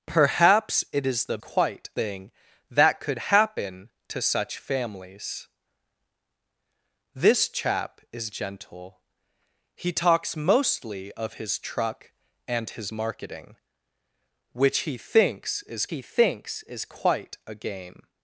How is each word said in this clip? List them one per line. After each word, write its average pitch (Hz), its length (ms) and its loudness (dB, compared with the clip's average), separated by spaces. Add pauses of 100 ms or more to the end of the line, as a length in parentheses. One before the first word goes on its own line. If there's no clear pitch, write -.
Perhaps 170 840 4
it 139 140 0
is 123 200 0
the 117 120 -2
quite 110 580 -2
thing 104 380 -4 (380)
that 143 300 4
could 131 180 -4
happen 107 720 2 (200)
to 127 120 -6
such - 360 -2
families. 104 920 -6 (1700)
This 185 360 4
chap - 520 -2 (100)
is 113 200 -8
gentle. 95 680 -10 (760)
He 175 160 -4
talks 170 460 2
mostly 139 760 0
of 113 220 -6
his - 240 -6
truck - 540 -6 (340)
and 117 220 -2
his 110 240 -10
marketing, 107 680 -8 (960)
which 131 280 2
he 131 180 -6
thinks - 640 2
is - 240 -6
he 139 160 -6
thinks - 600 0
is - 220 -10
quite - 640 -2
a 110 80 -10
game. 98 500 -8 (200)